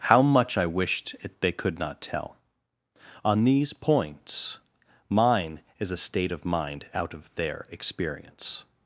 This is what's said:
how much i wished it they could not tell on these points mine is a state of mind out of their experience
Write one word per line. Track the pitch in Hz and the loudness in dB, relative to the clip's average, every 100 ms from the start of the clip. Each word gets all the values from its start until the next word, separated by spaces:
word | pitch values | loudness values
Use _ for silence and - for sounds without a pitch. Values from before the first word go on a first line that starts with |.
how | - 120 | 6 6
much | 139 139 120 104 | 6 4 4 0
i | |
wished | 87 87 90 - - - | 0 0 -2 -4 -8 -12
it | - _ | -12 _
they | 92 | -2
could | - 98 80 | 0 -4 -2
not | 76 71 | -6 -6
tell | - 78 - - _ _ _ _ _ _ - - | -6 -6 -6 -16 _ _ _ _ _ _ -20 -4
on | 107 104 | 2 4
these | 120 139 143 | 6 4 2
points | - - 147 78 - - - - - _ _ _ _ _ | -2 2 2 2 -8 -10 -6 -6 -8 _ _ _ _ _
mine | 101 120 113 82 78 _ _ | 2 4 2 -2 -10 _ _
is | 95 | -4
a | 90 | -2
state | - 98 90 | -2 -2 -2
of | 87 | -4
mind | 87 85 73 71 - | -2 -2 -2 -8 -8
out | 92 87 | -6 -6
of | 80 - | -10 -12
their | - 82 67 - | -6 -6 -6 -12
experience | - - - 82 71 - - - - - _ | -8 -8 -4 -4 -6 -14 -10 -8 -8 -12 _